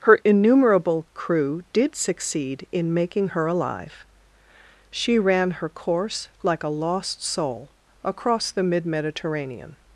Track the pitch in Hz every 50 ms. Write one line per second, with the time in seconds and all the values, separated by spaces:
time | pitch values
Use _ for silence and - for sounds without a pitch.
0 | - 226 220 - _ 214 208 202 202 226 254 269 269 233 202 180 170 180 165 160
1 | 156 _ _ - - - 170 160 143 139 151 175 180 _ - 208 262 302 - -
2 | - - 175 - - - - 165 139 131 135 131 - _ - 180 165 165 165 170
3 | 170 180 - 208 196 185 - 170 156 160 175 180 139 127 117 92 85 - - -
4 | - _ _ _ _ _ _ _ _ _ _ - - - _ _ _ _ - -
5 | - - 240 226 196 190 185 185 185 185 175 - 170 156 _ - - 180 170 170
6 | 196 220 - - - - _ _ - 185 165 156 - 151 151 151 160 165 180 196
7 | 185 - - - - - - - 160 135 120 113 139 - _ _ _ _ _ _
8 | - 190 185 - - 240 233 220 - - - 202 185 180 175 175 165 170 160 156
9 | 151 156 151 - - 160 156 151 139 135 123 98 69 151 147 _ _ _ _